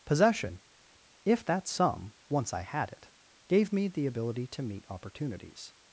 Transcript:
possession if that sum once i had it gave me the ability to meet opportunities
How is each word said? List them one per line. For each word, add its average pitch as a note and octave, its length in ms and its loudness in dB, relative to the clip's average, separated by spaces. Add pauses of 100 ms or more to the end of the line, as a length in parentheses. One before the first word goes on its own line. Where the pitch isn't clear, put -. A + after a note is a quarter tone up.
possession D3+ 580 2 (640)
if A3+ 200 2
that F3+ 220 0
sum G#2 460 0 (180)
once C#3 220 0
i F2+ 80 -4
had C3+ 300 -4
it - 200 -20 (380)
gave G3+ 240 4
me G3 160 0
the D3+ 180 -2
ability A#2+ 400 -2
to - 160 -8
meet G2+ 260 -8
opportunities F#2+ 840 -10 (200)